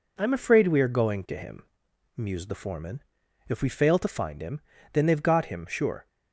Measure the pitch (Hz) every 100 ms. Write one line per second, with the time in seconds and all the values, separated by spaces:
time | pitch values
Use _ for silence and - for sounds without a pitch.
0 | _ - 214 262 - 226 185 147 131 123
1 | 110 101 92 - - - _ _ _ _
2 | _ - 104 90 98 98 101 82 82 123
3 | _ _ _ _ - 117 131 - 147 180
4 | - - 85 73 80 147 _ _ - 151
5 | 156 156 156 165 - 87 82 - 131 -
6 | _ _ _